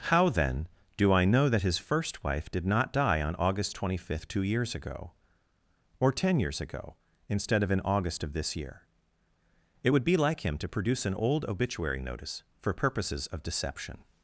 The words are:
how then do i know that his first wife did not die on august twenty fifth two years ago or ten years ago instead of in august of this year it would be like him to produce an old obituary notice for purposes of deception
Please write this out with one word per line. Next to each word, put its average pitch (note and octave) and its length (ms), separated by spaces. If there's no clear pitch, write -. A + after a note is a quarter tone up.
how F3 240
then D2+ 380
do G2 160
i F2+ 120
know B2+ 220
that A#2 140
his F2+ 160
first - 460
wife D2 260
did F2 160
not G#2 260
die G#2+ 300
on D#2 140
august F#2+ 400
twenty F#2 220
fifth - 300
two G2 140
years A2 340
ago - 360
or C3 120
ten F#3 280
years D2 200
ago - 360
instead G#2 340
of F#2+ 80
in F#2+ 100
august F#2 420
of C#2+ 100
this D#2 220
year C#2+ 260
it B2+ 80
would B2+ 140
be F3 120
like C#3+ 240
him D2+ 180
to - 100
produce A2+ 380
an F#2+ 80
old C3 320
obituary E2+ 540
notice B1 440
for G2 140
purposes G2 540
of D#2+ 160
deception - 600